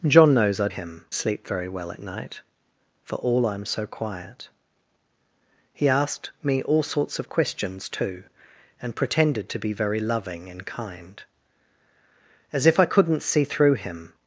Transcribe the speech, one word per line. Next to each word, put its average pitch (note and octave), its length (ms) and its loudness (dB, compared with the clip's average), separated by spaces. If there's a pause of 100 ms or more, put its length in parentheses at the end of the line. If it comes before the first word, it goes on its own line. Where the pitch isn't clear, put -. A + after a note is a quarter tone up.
John D3+ 260 10
knows G#2 260 4
I G2+ 80 2
him E2+ 480 -8
sleep - 340 -4
very F#2 200 -4
well F2+ 220 -6
at F2+ 120 -12
night, G2 400 -10 (600)
for - 120 -6
all B2 280 2
I'm G2+ 200 -2
so G#2+ 220 -4
quiet! G2+ 640 -8 (1200)
He C#3+ 160 2
asked C#3 420 0 (140)
me C3+ 180 0
all D#3 220 2
sorts - 340 -2
of - 100 -8
questions, - 600 -2
too, F#2+ 340 -4 (580)
and A#2+ 140 -6
pretended C#3 540 2
to A2+ 100 -6
be G#2+ 140 -2
very G#2 260 0
loving G2 500 -4
and F2+ 160 -12
kind. F#2 580 -10 (1300)
As C#3 140 2
if D#3+ 120 6
I F#3 60 6
couldn't D#3+ 380 2
see D3 220 0
through C#3+ 300 4
him! E2+ 380 -8 (140)